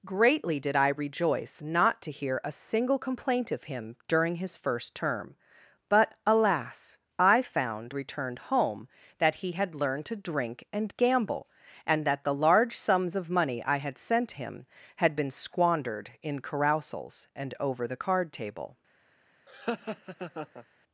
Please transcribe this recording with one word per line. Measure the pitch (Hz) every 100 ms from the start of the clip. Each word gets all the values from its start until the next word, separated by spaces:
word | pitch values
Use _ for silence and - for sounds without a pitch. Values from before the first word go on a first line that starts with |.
Greatly | 185 190 233 302 180 147
did | 139
I | 139 139
rejoice | 147 143 139 170 123 117 -
not | 151 170 208 -
to | -
hear | 139 135 131
a | 151
single | - - 220 247 269
complaint | 262 254 - 247 233
of | 135
him | - 127 110 120 -
during | 160 165
his | 170 185 -
first | 143 120 -
term. | - 156 113 - - _ - - _ _
But, | 208 220 -
alas! | - 220 214 156 120 - - - _ -
I | 185 233
found, | 254 156 123 107 117
returned | 139 135 - 131 123 -
home, | 269 127 107 117 _ - _
that | 160 -
he | 185
had | 170 196
learned | 156 139 139 151
to | 214
drink | 180 147 120 123 -
and | 208 214 -
gamble, | 247 254 214 82 - _ - -
and | - 156 147
that | 139
the | - 143
large | 156 190 233 -
sums | - 185 180 190
of | 165
money | 180 151 120
I | - 143
had | 143 139
sent | - 233 247
him | - 113 101 131 - - -
had | 165 147
been | 139
squandered | - - - 175 160 123 107 107 -
in | 156 143
carousals, | - 143 147 156 - 92 62 - -
and | - 135 -
over | 139 123 120
the | 127
card | - 185 170
table. | - 107 95 62 _ _ _ _ _ _ _ _ - - 233 - 208 - - 175 160 151 123 117 _ _